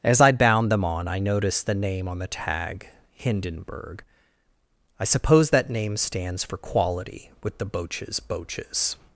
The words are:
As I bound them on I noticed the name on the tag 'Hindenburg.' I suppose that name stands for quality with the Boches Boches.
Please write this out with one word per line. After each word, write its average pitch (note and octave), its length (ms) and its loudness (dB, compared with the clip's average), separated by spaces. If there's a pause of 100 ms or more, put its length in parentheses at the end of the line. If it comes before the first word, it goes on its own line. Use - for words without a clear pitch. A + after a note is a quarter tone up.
As A#2+ 160 4
I C#3 120 10
bound A2+ 400 4
them G#2 120 2
on E2+ 240 -2
I F2+ 120 -4
noticed G2+ 480 0
the G#2+ 80 0
name F#2+ 320 -2
on F2+ 100 -6
the F#2 80 -6
tag - 640 -6 (240)
'Hindenburg.' - 920 -6 (960)
I - 40 -2
suppose D#3 480 4
that C3 180 2
name G#2+ 260 -2
stands F2+ 480 -4
for - 140 -8
quality - 720 -2 (140)
with - 160 -6
the G#2+ 60 -4
Boches - 540 -8
Boches. - 760 -6 (200)